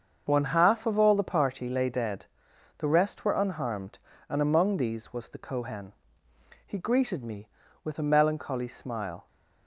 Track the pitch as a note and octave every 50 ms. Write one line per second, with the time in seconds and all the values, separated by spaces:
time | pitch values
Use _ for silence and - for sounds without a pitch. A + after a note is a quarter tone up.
0 | _ _ _ _ _ - C#3+ C#3+ C#3+ C3 D#3+ E3+ E3+ F#3+ A3+ A#3 - A#3 G#3 G#3
1 | G#3+ G#3+ G#3 G3 G3 - - E3 C#3+ C3 - - B2+ B2 B2+ B2+ C3 C3 B2+ B2+
2 | A#2 G#2+ G2+ G2 - _ _ _ _ _ _ - - _ _ - - D3 D3+ E3+
3 | F#3+ G3+ - - - G#3+ - - G3+ G3 E3 D3+ C#3+ A#2+ A2 G2 F#2+ G2 - -
4 | _ - - - - _ C#3+ D3 D3 D3 D3+ D#3+ F#3 G#3 G3+ E3+ C3 A2+ A2+ A2+
5 | - - - B2 A2+ - - - - - C#3 B2 A#2 A#2+ A#2 G2+ G2 F2+ - _
6 | _ _ _ _ _ _ _ _ _ _ - - _ _ - F#3+ - A3 A#3+ C4
7 | B3+ - G3 C#3+ A#2+ A#2 G#2+ G2+ G#2+ _ _ _ _ _ _ _ _ D#3 D3+ -
8 | D3 D3 D3 D3+ D3+ D#3 D#3 D3 - - C3+ B2 B2 A#2+ - - - B2+ A#2 A2+
9 | G#2 F#2 E2+ F#2 - _ _ _ _ _ _ _ _